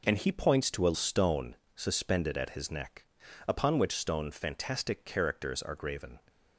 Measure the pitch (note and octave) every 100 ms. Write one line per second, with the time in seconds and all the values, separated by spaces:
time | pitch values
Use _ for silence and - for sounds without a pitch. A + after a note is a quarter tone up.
0 | - G#2 G3 - - C3+ - - F2 D#2+
1 | - - F#2 D2+ B1 - _ - - -
2 | - F#2 D#2 C2+ C2 C2+ C2 D2+ C#2 -
3 | _ _ - - - - C#3 D#3 F#2+ -
4 | - D#2+ D2+ - D#2 D2 - C3 - G#2
5 | - G2+ D#2+ - C#2 B1+ - D2+ D2+ C#2+
6 | C2 B1 _ _ _